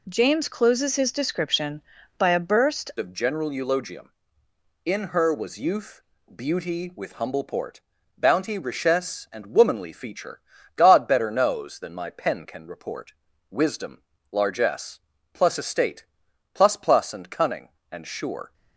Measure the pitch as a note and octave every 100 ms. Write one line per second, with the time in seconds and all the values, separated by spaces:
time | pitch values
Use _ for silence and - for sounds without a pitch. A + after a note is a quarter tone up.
0 | - G3+ B3+ D#4+ - - A#3 B3 C#4 C#4
1 | B3+ - C#4 - D#3 - D3 D3+ _ -
2 | _ _ F#3 F3 F3 G#3+ C#4 D4 - -
3 | F2+ F#2 A#2+ D#3 D#3 C3+ B2+ C3+ G#2 E2
4 | - _ _ _ _ _ _ _ D#3+ G3+
5 | G3 F3 E3 C3+ F#2+ G2+ C#3+ G#3 - -
6 | _ _ _ - C3 F3+ F3 E3+ F3+ F3+
7 | F3+ - A#2+ C#3 - G#2 C#2 - _ _
8 | _ _ B2+ F3 G3 G3+ B2+ - E3 F3
9 | F3+ - - A2 G2+ C3+ A3+ A2+ E2+ D#2+
10 | A#2+ - - - _ - _ - F3 E3+
11 | B2 C3 A2 A#2 A#2+ D#2+ D2 - F2 F2
12 | E2+ - E3+ A2 D#2+ F2 D#2+ E2+ - C#2+
13 | - _ _ _ _ - D3+ - F2 B1+
14 | _ _ _ G2+ G2+ F#2+ A2+ C#2 - -
15 | _ _ _ - F3 - - - A#2+ -
16 | _ _ _ _ _ - G3+ - - B2+
17 | - G2+ F2+ - D3+ E2+ B1+ _ _ F2
18 | D#2+ - C#3+ C#2 - _ _